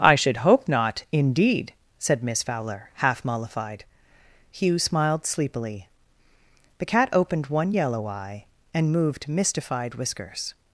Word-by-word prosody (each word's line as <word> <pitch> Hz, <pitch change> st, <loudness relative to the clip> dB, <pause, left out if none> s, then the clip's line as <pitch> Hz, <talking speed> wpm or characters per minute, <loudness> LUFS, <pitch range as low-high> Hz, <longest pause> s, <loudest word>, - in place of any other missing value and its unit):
"I 155 Hz, -, +11 dB
should 135 Hz, -3 st, +2 dB
hope 255 Hz, -, +6 dB
not, 115 Hz, -8 st, +1 dB
indeed," 155 Hz, -, +2 dB, 0.3 s
said 120 Hz, -, +1 dB
Miss 115 Hz, -2 st, 0 dB
Fowler, 110 Hz, -3 st, -7 dB
half 130 Hz, -3 st, +1 dB
mollified. 115 Hz, -3 st, -6 dB, 0.6 s
Hugh 180 Hz, -3 st, 0 dB
smiled 155 Hz, -2 st, +1 dB
sleepily. 115 Hz, -, -4 dB, 0.9 s
The 180 Hz, -, -5 dB
cat 240 Hz, +4 st, +4 dB
opened 175 Hz, -5 st, +1 dB
one 155 Hz, +6 st, 0 dB
yellow 125 Hz, -, -1 dB
eye 100 Hz, +1 st, -10 dB, 0.3 s
and 160 Hz, -1 st, +2 dB
moved 150 Hz, -4 st, -1 dB
mystified 150 Hz, -, -1 dB
whiskers. 125 Hz, -2 st, -6 dB
135 Hz, 130 wpm, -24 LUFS, 115-165 Hz, 0.9 s, I